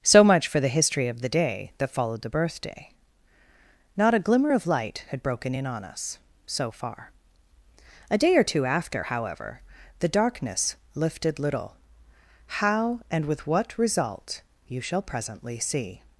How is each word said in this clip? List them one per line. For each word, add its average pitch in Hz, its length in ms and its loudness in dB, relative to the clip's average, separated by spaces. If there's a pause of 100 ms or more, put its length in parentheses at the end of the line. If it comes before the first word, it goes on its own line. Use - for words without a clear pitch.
So 208 200 10
much 196 240 6
for - 120 0
the 135 80 0
history 139 400 0
of 120 140 -6
the 123 80 -4
day 117 480 -2
that - 160 -4
followed 113 280 -4
the 113 80 -10
birthday. - 600 -6 (1040)
Not 220 180 6
a 226 60 4
glimmer 254 340 4
of 233 140 2
light 123 440 -2
had 135 120 -6
broken 127 320 -4
in 135 140 -4
on 117 180 -6
us, - 340 -12 (280)
so 123 240 -4
far. - 420 -10 (1000)
A 214 80 4
day 349 180 6
or - 80 8
two 143 200 0
after, 131 400 -2
however, 92 600 -6 (380)
the 175 80 0
darkness 202 680 -2 (200)
lifted 156 440 -2
little. 143 360 -4 (720)
How, 226 520 0 (100)
and 160 160 0
with 147 220 -4
what 175 300 0
result, 170 640 -2 (260)
you 123 140 -6
shall 185 200 -4
presently 120 580 -8
see. 107 420 -6 (180)